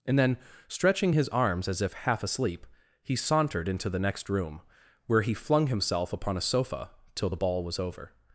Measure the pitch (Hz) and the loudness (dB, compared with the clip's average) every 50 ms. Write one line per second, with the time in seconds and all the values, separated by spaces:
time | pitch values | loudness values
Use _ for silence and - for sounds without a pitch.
0 | _ - 135 139 131 127 127 - - - - - - _ - - - 185 190 - | _ 2 4 4 4 4 2 -2 -6 -20 -20 -20 -16 _ -6 2 4 4 4 4
1 | 208 185 151 156 139 - - 123 127 104 87 90 90 98 92 87 104 92 - - | 2 4 4 4 2 2 2 2 2 2 2 0 -2 -2 -2 0 -2 -2 -4 -4
2 | - 127 113 107 - 98 - - 131 98 85 - - - - _ _ _ _ _ | -2 0 0 0 -2 -4 -2 -2 -2 -2 -2 -4 -12 -20 -20 _ _ _ _ _
3 | _ - 131 - - - 156 156 151 143 - 87 80 98 92 90 - 98 90 92 | _ -4 -4 -4 0 2 2 2 2 2 -2 -2 -2 -2 -2 -2 -2 -2 -2 0
4 | 95 98 95 - - - 98 98 90 78 76 76 - _ _ _ _ _ _ _ | 0 -2 -2 -4 -4 -2 -2 -2 -2 -4 -8 -12 -16 _ _ _ _ _ _ _
5 | _ - 113 110 104 110 107 - - - 151 151 156 139 127 101 92 - 95 87 | _ 2 2 2 4 2 -2 -4 0 2 4 4 4 2 0 0 0 0 0 -2
6 | 90 - - 90 - 104 95 90 - - - 123 131 - - 65 58 - - - | -2 -2 -4 -4 -2 -2 -2 -2 -2 0 0 0 0 -2 -6 -8 -8 -12 -14 -20
7 | - - _ - - 92 87 82 98 92 90 90 87 87 85 - 92 90 82 - | -20 -14 _ -4 -2 -2 0 0 0 0 0 -2 -4 -4 -4 -4 -4 -4 -6 -10
8 | - - _ _ _ _ | -16 -18 _ _ _ _